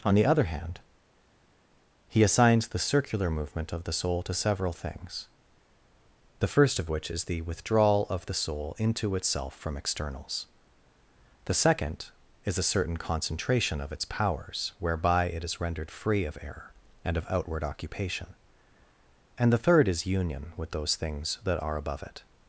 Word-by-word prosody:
On 100 -2 +4
the 105 - +7
other 150 +1 +5
hand, 80 +2 -8 1.3
he 110 - +4
assigns 115 +2 +7
the - - -4
circular 110 -11 +1
movement 80 +1 -5
of 85 0 -5
the 80 - -5
soul 90 +1 0
to 95 - -4
several 95 -2 +1
things: - - -9 1.1
the - - +3
first 140 -3 +5
of 80 - -4
which 80 +2 -3
is 85 +1 -2
the 85 -2 -4
"withdrawal 105 +5 +3
of 90 -3 -4
the - - -5
soul 75 -2 -3
into 110 -2 0
itself 95 - 0
from 75 -3 -7
externals"; 75 -2 -4 1.0
the - - 0
second - - +2 0.3
is - - -1
"a - - +4
certain 85 0 0
concentration 80 - 0
of 70 +2 -8
its 75 - -3
powers, - - -2
whereby 85 +1 +2
it 85 0 -7
is 85 0 -4
rendered 80 -2 -5
free 105 -5 0
of 75 - -9
error - - -14 0.3
and 85 0 -2
of 80 - -2
outward 80 -1 -2
occupation"; 85 +5 -6 1.0
and 120 -1 +5
the 120 -1 +3
third 165 - +7
is 85 -2 0
"union 85 -5 -3
with 80 0 -7
those 75 -1 +1
things 75 -1 -4
that - - 0
are 75 0 -3
above 75 - -6
it." - - -13
85 Hz, 165 wpm, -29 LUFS, 80-105 Hz, 1.3 s, the